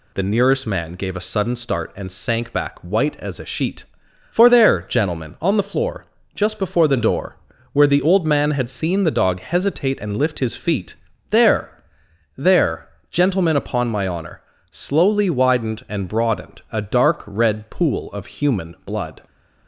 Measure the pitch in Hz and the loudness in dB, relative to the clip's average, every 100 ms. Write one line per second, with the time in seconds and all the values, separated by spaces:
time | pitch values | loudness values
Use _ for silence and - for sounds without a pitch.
0 | _ - 95 113 127 135 110 92 82 87 | _ -4 0 2 2 2 0 -4 -4 -6
1 | 95 87 - 107 104 120 - 87 - - | -4 -4 -2 -2 -2 -4 -2 -4 -4 -8
2 | 92 - - 117 117 90 78 - 87 104 | -8 -6 -2 -2 -2 -4 -6 -10 -2 0
3 | 147 - 98 87 82 - 131 - - _ | 0 -2 -8 -8 -8 -4 -4 -4 -18 _
4 | _ _ _ - 240 240 202 92 - 120 | _ _ _ 4 6 8 6 4 0 0
5 | 98 82 78 - 185 214 - 147 101 - | 0 -2 -8 -4 0 0 0 -2 -2 -4
6 | - _ _ - 214 - 185 175 151 131 | -16 _ _ -2 -2 -2 -2 2 4 4
7 | 110 87 - - _ _ _ 139 143 143 | 2 0 -6 -16 _ _ _ 2 4 4
8 | 143 190 156 147 147 143 120 - 165 196 | 4 2 2 0 0 -2 -2 -2 -2 0
9 | 185 117 95 92 - 180 190 - 139 135 | 0 2 0 -2 -2 0 0 -2 -4 -4
10 | 107 104 156 - 123 - - 135 - - | -4 -2 -2 0 -4 -2 -2 -2 -4 -20
11 | - _ _ 214 233 95 - - _ _ | -20 _ _ 2 4 2 -4 -20 _ _
12 | _ _ _ - 156 180 92 82 - _ | _ _ _ -2 2 4 2 -2 -14 _
13 | _ - 185 185 170 147 - 123 120 107 | _ 0 2 2 0 0 -2 -2 0 0
14 | 95 85 80 - _ _ _ - - 147 | -2 -4 -8 -14 _ _ _ -12 -2 2
15 | 190 208 202 127 127 127 113 110 - 104 | 2 2 0 2 2 2 0 -6 -6 -6
16 | 92 107 117 98 82 - _ 110 101 123 | -2 0 0 -2 -6 -20 _ -6 0 2
17 | 143 165 - 95 113 107 107 - 165 92 | 2 0 -6 0 0 0 -8 -2 0 0
18 | 80 101 - - 143 104 82 - - 104 | -4 -8 -10 -2 0 0 -4 -12 -8 -6
19 | 80 71 - _ _ _ | -6 -10 -20 _ _ _